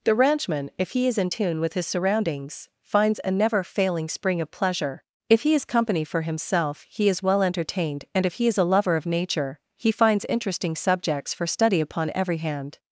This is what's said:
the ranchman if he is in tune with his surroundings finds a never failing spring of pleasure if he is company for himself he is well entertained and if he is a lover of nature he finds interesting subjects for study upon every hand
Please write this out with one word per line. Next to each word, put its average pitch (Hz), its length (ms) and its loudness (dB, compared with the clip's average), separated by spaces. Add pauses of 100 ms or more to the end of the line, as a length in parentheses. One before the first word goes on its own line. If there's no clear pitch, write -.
the 220 120 4
ranchman 214 640 2
if 185 120 -2
he 254 140 0
is 240 140 0
in 185 100 0
tune 175 320 -2
with 160 140 -2
his 175 120 -2
surroundings 175 840 -2 (120)
finds 214 440 2
a 190 80 0
never 202 320 0
failing 175 420 -2
spring 175 340 -2
of 156 80 -4
pleasure 180 540 -4 (260)
if 220 120 6
he 311 120 2
is 302 120 2
company 196 400 0
for 165 160 -2
himself 160 680 -2
he 202 200 2
is 185 120 0
well 196 220 2
entertained 165 600 -2 (100)
and 185 100 2
if 180 100 -2
he 233 120 0
is 220 100 2
a 175 120 2
lover 190 260 2
of 156 100 -2
nature 170 540 -2 (160)
he - 160 0
finds 214 340 2
interesting 185 500 -4
subjects 175 580 -2
for 170 140 -4
study 208 340 2
upon 156 340 -4
every 180 220 -2
hand 147 420 -6 (180)